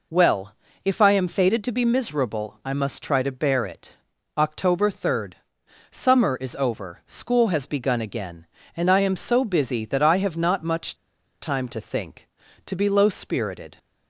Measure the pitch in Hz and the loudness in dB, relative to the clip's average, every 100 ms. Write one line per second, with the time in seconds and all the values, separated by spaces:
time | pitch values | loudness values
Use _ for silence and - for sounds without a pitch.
0 | _ 170 165 104 101 _ _ _ 185 - | _ 2 4 2 -6 _ _ _ -6 4
1 | 202 202 185 - 185 226 226 226 240 247 | 4 4 0 2 2 2 -2 0 0 0
2 | 220 151 120 107 107 - 131 139 139 - | 0 -2 -2 -2 -6 -8 -6 -2 -2 -4
3 | - 139 131 127 147 131 101 82 - _ | -2 0 0 -2 0 0 -2 -8 -20 _
4 | _ _ _ - 151 - 185 175 208 - | _ _ _ -2 -2 0 0 2 0 0
5 | 170 123 101 - _ _ _ - _ - | -2 -2 -4 -14 _ _ _ -20 _ -2
6 | - 262 180 131 127 - 131 110 92 87 | 2 4 4 0 -6 -2 -2 -2 -10 -12
7 | _ - - 240 226 165 - 143 131 120 | _ -18 -2 2 2 0 -2 -4 0 -2
8 | 110 113 92 85 - _ - - 175 190 | -2 -6 -8 -10 -18 _ -16 -2 2 2
9 | 196 190 - 240 240 175 131 120 110 135 | 2 -2 0 0 2 0 0 -4 -2 2
10 | 151 190 190 160 170 190 160 165 - - | 4 4 0 0 0 0 -2 -4 -6 -12
11 | _ _ _ _ - 135 127 117 - 120 | _ _ _ _ -4 -4 -2 -8 -4 -6
12 | 87 - _ _ _ - - 175 202 196 | -6 -14 _ _ _ -20 -10 -2 0 4
13 | 208 - - 151 104 92 80 - _ _ | 2 0 -4 -2 -2 -6 -14 -18 _ _